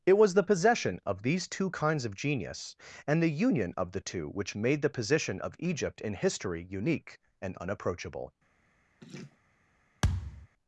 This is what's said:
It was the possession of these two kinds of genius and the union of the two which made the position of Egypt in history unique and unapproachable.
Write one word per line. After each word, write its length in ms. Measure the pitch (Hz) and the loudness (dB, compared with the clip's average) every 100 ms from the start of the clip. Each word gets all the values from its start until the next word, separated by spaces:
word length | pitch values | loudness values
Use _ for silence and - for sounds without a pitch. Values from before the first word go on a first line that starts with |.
It 140 | - 202 | 6 8
was 160 | 214 | 8
the 180 | 180 196 | 6 4
possession 520 | 196 208 240 - 87 - | 4 4 4 0 -2 -4
of 180 | 98 | -2
these 260 | 120 185 - | 0 0 -2
two 220 | - 190 | -4 -4
kinds 360 | - 151 156 120 | 0 0 0 -2
of 80 | |
genius 640 | 98 143 139 67 - - - - - - | -4 -2 -2 -4 -8 -12 -16 -20 -10 0
and 120 | 160 | 4
the 140 | 165 | 4
union 400 | 147 247 165 87 - | 2 2 2 0 -2
of 160 | 90 | -4
the 80 | 95 | -4
two 280 | - 92 73 | -6 -6 -6
which 260 | 95 98 | -4 -6
made 300 | 104 117 147 | -2 0 2
the 120 | 143 - | 0 -2
position 460 | 104 151 - 95 | 0 0 0 -4
of 140 | 95 - | -8 -6
Egypt 440 | 175 160 92 - | -4 -2 -4 -4
in 100 | 107 | -8
history 500 | 95 190 - 104 85 | -2 -2 -2 -6 -6
unique 540 | 90 95 127 156 - - _ _ | -6 -4 -2 -2 -4 -20 _ _
and 160 | 95 - | -10 -6
unapproachable. 720 | 87 107 - 90 90 73 65 _ _ _ _ _ _ _ - - - _ _ _ _ _ _ _ - - - - - _ | -6 -4 -4 -4 -8 -10 -12 _ _ _ _ _ _ _ -18 -16 -16 _ _ _ _ _ _ _ 2 2 -4 -14 -20 _